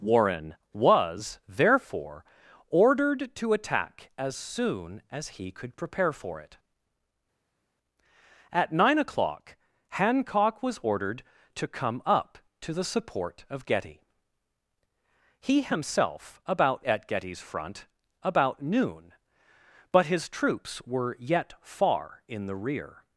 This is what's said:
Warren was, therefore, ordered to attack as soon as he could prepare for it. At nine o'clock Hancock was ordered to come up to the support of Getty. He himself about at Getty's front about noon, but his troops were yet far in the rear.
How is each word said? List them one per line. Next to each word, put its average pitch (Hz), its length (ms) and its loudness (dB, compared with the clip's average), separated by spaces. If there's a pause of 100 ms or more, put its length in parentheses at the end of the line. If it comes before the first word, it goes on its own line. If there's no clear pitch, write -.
Warren 98 540 2 (180)
was, 104 720 2
therefore, 95 760 0 (440)
ordered 262 680 4
to 226 180 0
attack 135 640 -2
as 135 180 -4
soon 104 760 -6
as 147 260 -10
he 95 140 -8
could - 240 -14
prepare 170 360 -2
for 82 300 -10
it. - 160 -20 (1900)
At - 220 0
nine 233 260 6
o'clock - 560 -2 (340)
Hancock 220 720 0
was 254 220 -4
ordered 101 400 -2 (320)
to 156 120 -4
come 123 380 -4
up - 340 0 (220)
to 165 120 -8
the 180 100 -4
support - 680 -6
of 135 160 -10
Getty. 92 360 -2 (1400)
He 277 220 2
himself 151 840 -2
about 143 400 2
at 110 220 0
Getty's 95 340 -4
front - 460 -8 (360)
about 151 400 2
noon, 95 500 -4 (800)
but 180 160 6
his 165 220 -2
troops - 580 -4
were 123 320 -4
yet 147 420 -2
far 95 680 -2
in 104 180 -6
the 98 80 -4
rear. 98 480 -8 (140)